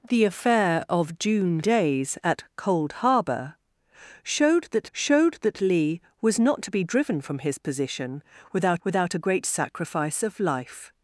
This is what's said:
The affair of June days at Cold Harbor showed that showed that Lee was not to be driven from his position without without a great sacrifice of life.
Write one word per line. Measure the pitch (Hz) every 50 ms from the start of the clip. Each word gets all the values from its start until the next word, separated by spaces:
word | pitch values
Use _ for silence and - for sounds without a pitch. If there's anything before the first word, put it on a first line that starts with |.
| -
The | - 247 233 220
affair | 196 175 - - 247 233 220 202 175 165 165 - -
of | - 170 165 151 165 _
June | - 214 220 214 190 180 170 160
days | 156 208 233 226 180 151 139 135 135 - - -
at | - 175 156 - - _ _
Cold | - - 202 185 165 151 147 - - -
Harbor | 254 262 240 180 - 123 120 127 139 - _ _ _ _ _ _ _ _ - - - - -
showed | _ - - - 294 302 330 339 320
that | - - 220 - -
showed | _ - - - 285 294 320 339 -
that | - - 214 190 -
Lee | 196 185 180 170 156 151 165 170 _ _ _ _
was | - 226 214 -
not | 226 269 294 - -
to | -
be | - 196 185
driven | 165 - 254 294 - - 147
from | 139 - 143 135
his | - 151 135
position | - _ 156 135 135 139 127 - - 131 127 131 147 _ _ - - - -
without | - 190 175 185 175 170
without | _ 196 185 190 180 175 -
a | 190
great | - 190 185 190 -
sacrifice | - - - 143 - - - 165 - - 165 147 151 - - -
of | 214 - -
life. | 202 170 139 127 127 - - - - - _ _